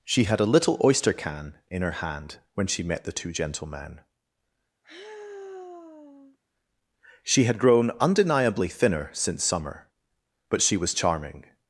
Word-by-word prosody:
She 125 - +2
had 110 +1 0
a 105 - +3
little 160 +10 +3
oyster 135 0 +4
can 75 -1 -10
in 90 0 -7
her 90 -2 -4
hand 75 -2 -9
when 100 -1 -3
she 95 - -2
met 85 -1 -5
the - - -8
two 85 - -7
gentlemen. 75 -3 -8 3.2
She 135 - +4
had 120 -2 0
grown 120 0 +5
undeniably 140 - +2
thinner - - -1
since - - -3
summer, 75 -6 -3 0.6
but - - 0
she - - +4
was - - -2
charming. 80 -4 -3
90 Hz, 135 wpm, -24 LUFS, 75-120 Hz, 3.2 s, grown